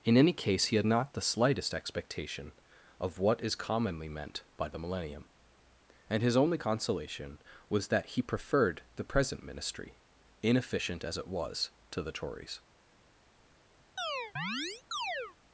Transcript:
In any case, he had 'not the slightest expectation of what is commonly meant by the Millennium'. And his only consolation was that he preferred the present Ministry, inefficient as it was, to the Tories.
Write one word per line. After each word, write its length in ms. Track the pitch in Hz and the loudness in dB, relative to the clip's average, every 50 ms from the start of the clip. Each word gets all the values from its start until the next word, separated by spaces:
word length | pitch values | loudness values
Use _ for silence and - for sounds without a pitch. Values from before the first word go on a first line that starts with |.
| _ | _
In 140 | 117 117 | 8 8
any 160 | 123 143 175 165 | 10 10 8 6
case, 320 | - - 113 95 92 - | 2 2 2 2 2 2
he 120 | - 110 | 2 2
had 100 | 104 104 | 2 4
'not 280 | 110 113 117 131 - - | 4 2 2 2 -2 -4
the 80 | 110 | -4
slightest 520 | - - - 104 117 139 135 - - - - | -2 -2 2 4 4 4 4 2 -2 -4 -4
expectation 800 | 90 - - - 87 - _ - - 80 - - - 71 78 - - _ _ - - - - - _ | -4 -6 -4 -6 -6 -8 _ -8 -6 -6 -6 -8 -10 -10 -12 -16 -18 _ _ -20 -20 -20 -20 -10 _
of 200 | - 92 82 92 | -6 -6 -2 2
what 240 | 95 104 117 - 120 | 4 4 4 4 0
is 120 | 113 - | -4 -4
commonly 540 | - - - 110 113 113 98 87 78 80 78 | -4 -2 -2 0 0 0 0 -2 -4 -8 -8
meant 340 | 78 78 71 - - - - _ _ | -8 -8 -8 -8 -10 -14 -16 _ _
by 140 | - 80 76 | -4 -4 -4
the 100 | 73 82 | -4 -8
Millennium'. 500 | 82 87 92 92 85 73 71 76 73 - _ _ _ _ _ _ _ _ _ _ _ _ - - _ - | -6 -4 -4 -4 -4 -6 -8 -12 -14 -18 _ _ _ _ _ _ _ _ _ _ _ _ -20 -20 _ -2
And 120 | 110 110 | 0 2
his 140 | 117 123 117 | 2 4 6
only 220 | 127 139 165 175 | 6 6 4 2
consolation 880 | 156 - 110 110 117 - - 101 82 76 - - - 73 71 73 - _ - - - - _ | 0 0 0 0 0 0 0 -2 -2 -2 -8 -10 -10 -10 -12 -12 -16 _ -20 -20 -20 -4 _
was 180 | 104 104 - | 0 0 2
that 180 | - - 101 - | 2 0 0 0
he 140 | - - - | 0 -2 -2
preferred 640 | - - 113 104 - - - 143 120 92 82 - - - - | 0 0 -2 -4 -2 2 4 4 4 4 2 -2 -12 -14 -10
the 80 | - 104 | -10 -10
present 380 | - - 139 139 - - - | 2 2 2 2 2 -4 -10
Ministry, 560 | - 69 65 71 - - - - - - - _ _ _ _ _ _ - _ _ | -10 -12 -10 -8 -8 -8 -8 -8 -14 -14 -16 _ _ _ _ _ _ -20 _ _
inefficient 600 | - 110 120 127 120 - - 90 - - 90 82 - | 2 2 2 2 2 0 -4 -4 -2 -4 -6 -4 -6
as 140 | 87 90 | -6 -6
it 100 | - - | -6 -6
was, 440 | - 95 87 78 62 - - - - - _ _ _ | -4 -4 -4 -4 -4 -4 -6 -6 -6 -8 _ _ _
to 100 | - 92 | -6 -6
the 100 | 80 78 | -6 -6
Tories. 480 | 76 - - 73 55 - - - - - _ _ _ _ _ _ _ _ _ _ _ _ _ _ _ _ _ _ _ _ _ _ _ _ _ _ _ 719 719 640 587 523 480 427 - - 160 190 220 262 302 359 415 480 - _ 1077 1077 960 807 679 554 480 392 339 _ _ _ | -6 -6 -8 -8 -8 -10 -12 -12 -14 -14 _ _ _ _ _ _ _ _ _ _ _ _ _ _ _ _ _ _ _ _ _ _ _ _ _ _ _ -8 -6 -4 -4 -6 -6 -8 -8 -8 -6 -6 -6 -6 -6 -8 -10 -12 -14 _ -8 -6 -4 -4 -4 -6 -8 -10 -12 _ _ _